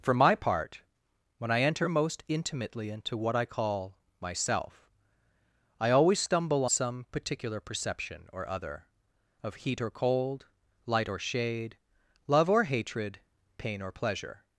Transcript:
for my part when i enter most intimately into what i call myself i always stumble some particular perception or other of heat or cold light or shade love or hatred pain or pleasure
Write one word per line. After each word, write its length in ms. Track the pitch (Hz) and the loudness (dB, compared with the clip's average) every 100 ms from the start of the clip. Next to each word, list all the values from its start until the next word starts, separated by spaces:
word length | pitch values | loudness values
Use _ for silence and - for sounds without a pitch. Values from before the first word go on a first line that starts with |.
for 140 | - | 2
my 180 | 123 147 | 6 6
part 480 | 214 - 85 82 - _ _ _ _ _ _ | 6 2 0 -2 -10 _ _ _ _ _ _
when 140 | 117 | 0
i 100 | 117 | 2
enter 260 | 139 156 - | 2 2 2
most 360 | 156 160 - - | 2 0 -2 -4
intimately 640 | 156 165 135 107 117 107 | -2 -2 -4 -6 -6 -8
into 260 | 107 - | -8 -6
what 200 | 113 113 | -2 2
i 100 | 120 | 2
call 520 | 117 - 110 101 95 - _ _ | 0 0 0 0 -4 -14 _ _
myself 680 | 95 101 - 104 - - _ _ _ _ _ _ _ _ _ _ | -6 -2 0 0 -2 -14 _ _ _ _ _ _ _ _ _ _
i 120 | 113 | 4
always 280 | 127 165 202 | 8 6 4
stumble 460 | - 175 165 143 127 | 2 0 2 2 2
some 400 | - 123 123 123 | 0 -2 -4 -8
particular 480 | 147 - 143 117 107 | -8 -6 -6 -6 -8
perception 640 | - 110 113 87 - 80 82 | -8 -6 -6 -6 -8 -12 -12
or 160 | 90 90 | -10 -6
other 380 | 92 82 71 _ _ _ _ _ _ | -6 -6 -10 _ _ _ _ _ _
of 120 | 110 - | -12 -6
heat 240 | 139 123 | -6 -4
or 100 | 113 | -6
cold 560 | - 127 127 131 135 - _ _ _ - | -2 0 2 -2 -8 -14 _ _ _ 0
light 220 | 113 107 | 0 0
or 100 | 92 | -4
shade 580 | - 123 117 117 113 - _ _ _ _ - | -4 -2 -2 -4 -8 -12 _ _ _ _ 2
love 220 | 147 165 | 2 6
or 160 | 220 | 4
hatred 540 | 180 127 107 117 104 101 _ _ _ - | 2 -2 -2 -6 -6 -8 _ _ _ -8
pain 240 | 117 101 | -6 -6
or 100 | 95 | -8
pleasure 520 | - 117 98 - - _ | -4 -2 -2 -8 -14 _